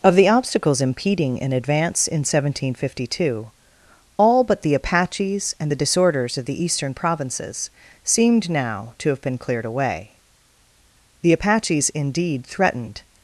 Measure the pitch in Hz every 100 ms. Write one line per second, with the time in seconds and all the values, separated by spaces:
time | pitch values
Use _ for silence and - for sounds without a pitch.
0 | 190 180 190 233 - 220 156 131 131 -
1 | 196 196 139 123 135 131 127 147 170 -
2 | - 160 139 156 143 135 135 123 139 -
3 | 123 - 160 113 110 _ _ _ _ _
4 | _ - 214 254 247 202 156 139 - 175
5 | 180 - 196 196 - - 151 143 147 180
6 | 180 143 120 - 123 139 170 - 139 131
7 | 170 160 131 - - - - _ - -
8 | - - 233 233 175 156 120 101 113 -
9 | 156 135 139 127 - 120 113 123 131 82
10 | 107 _ _ _ _ _ _ _ _ _
11 | _ _ 170 165 202 220 - 151 - 156
12 | 139 135 175 135 - - 185 123 110 104
13 | _ _